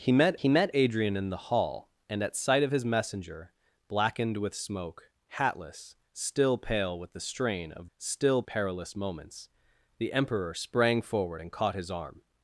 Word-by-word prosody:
He 130 - +3
met 155 +8 +7
he 140 - +1
met 165 +8 +6
Adrian 110 -7 +3
in 95 0 -3
the 90 - -7
hall, - - 0 0.2
and 105 -1 -3
at 100 - -2
sight 135 +1 +4
of 145 -1 +2
his 140 -3 +2
messenger, 100 -7 -3 0.3
blackened 110 +2 +1
with 105 -1 -3
smoke, 90 -5 -7 0.3
hatless, - - -3 0.2
still 135 -3 +2
pale 95 -8 -2
with 90 - -13
the - - -11
strain 95 -10 -2
of 85 +2 -15
still 135 -3 +2
perilous 95 -6 -4
moments, 95 -7 -8 0.5
the 115 - -3
Emperor 110 -11 0
sprang 115 +5 +3
forward 85 -7 -3
and 85 +1 -13
caught 100 - 0
his 95 -1 -7
arm. 85 -6 -8
105 Hz, 170 wpm, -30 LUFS, 90-125 Hz, 0.5 s, met